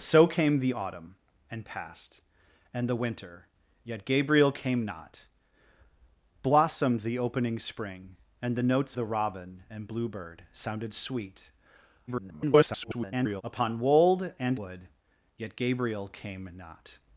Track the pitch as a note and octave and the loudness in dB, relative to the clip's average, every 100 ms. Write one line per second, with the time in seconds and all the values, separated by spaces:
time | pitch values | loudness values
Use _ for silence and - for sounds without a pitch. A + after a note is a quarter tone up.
0 | - D#3 E3 E3+ D3+ D3 B2+ A#2+ F#2+ F2 | 6 6 8 6 2 4 2 -2 -6 -8
1 | E2+ F#2+ _ _ _ A2+ G2+ - E2 D#2+ | -16 -20 _ _ _ -12 -10 -12 -12 -16
2 | - - _ _ _ _ _ B2 A#2+ A#2+ | -18 -20 _ _ _ _ _ -4 -2 0
3 | A#2+ - F2 F2 _ _ _ _ A#2 A2 | -2 -6 -12 -20 _ _ _ _ -12 -10
4 | G2+ C3+ C#3+ D3+ C#3+ C3+ C3 B2 G#2+ E2 | 2 2 6 6 6 4 -2 0 -2 -8
5 | D#2 - - _ _ _ _ _ - _ | -14 -20 -20 _ _ _ _ _ -20 _
6 | _ _ _ _ C3 D3 D#3+ - C#3 A#2 | _ _ _ _ 4 4 4 2 2 2
7 | A2 B2 A#2+ C3 A#2+ A2+ - - G#2 F#2 | -2 -2 -2 -2 -2 -4 -8 -8 -10 -12
8 | F#2+ F#2 _ _ B2 A#2+ B2 C3 C#3+ - | -18 -20 _ _ -4 0 2 2 0 -6
9 | A2 A2 G#2+ F#2+ F2+ F#2 - A2 G#2 A2+ | -4 -2 -2 -4 -14 -16 -16 -14 -8 -6
10 | A#2 G2+ E2+ E2 E2+ - A2+ G#2+ A2+ - | -6 -6 -12 -16 -20 -10 -6 -6 -6 -8
11 | - B2+ G2 - - _ _ - _ _ | -6 -6 -8 -14 -20 _ _ -20 _ _
12 | - B2 F#2+ D#2+ D3 D3 D3+ - - B2 | -8 -8 -8 -4 4 6 6 -2 -6 -6
13 | A2 B2+ B2+ G2 A#2 - A#2 A#2 B2+ D3+ | -2 0 0 0 -4 0 0 2 6 8
14 | F3 F#3 F3+ - B2+ B2+ F#2+ F#2 F#2 _ | 6 4 -2 -4 -2 -2 -4 -10 -16 _
15 | _ _ _ _ G#2+ - B2 B2+ A#2+ G#2 | _ _ _ _ -10 -2 -2 0 -2 -2
16 | G2 - G#2 F#2+ F#2+ F2+ E2+ E2 - - | -8 -10 -10 -10 -12 -14 -16 -18 -20 -20
17 | _ | _